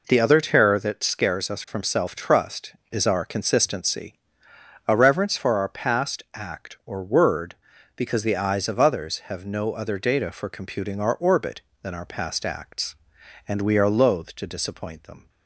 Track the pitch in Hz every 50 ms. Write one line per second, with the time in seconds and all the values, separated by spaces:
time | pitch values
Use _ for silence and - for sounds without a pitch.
0 | _ - 127 120 113 110 147 156 151 - - 139 110 101 101 101 101 107 107 _
1 | - - - - 120 98 90 95 92 - 104 - - - - 107 95 - - 113
2 | 90 90 - - - - 156 113 82 - - - - - _ _ _ _ - 107
3 | - 110 95 90 85 _ - 110 - - - 120 - - - 92 - - - -
4 | - - _ _ _ _ _ _ _ _ - - - - - - _ - 110 107
5 | 127 135 143 175 196 196 - - - 131 113 101 98 98 _ - - 135 120 120
6 | 135 - - - - _ - 107 104 90 80 - _ - - _ _ - 107 95
7 | 92 95 117 160 175 123 85 78 85 90 - _ _ _ _ - _ _ _ -
8 | 123 - - 110 104 110 101 90 98 98 98 101 92 - 101 107 135 156 135 92
9 | 76 80 - - - - 101 85 92 101 101 107 104 110 - 104 107 110 104 95
10 | - 123 131 139 110 85 - - - 98 - - 95 - - 101 95 101 98 101
11 | 104 110 127 - 175 180 190 156 - 67 55 - _ _ _ _ - 98 87 85
12 | 87 - - - 87 80 - - - 85 78 80 - _ - - - - - _
13 | _ _ _ _ - - - - _ - 101 101 101 104 107 104 101 104 104 110
14 | 131 123 101 85 82 - - - 101 87 - 85 - - 92 - - 85 80 78
15 | _ - - - _ _ _ _ _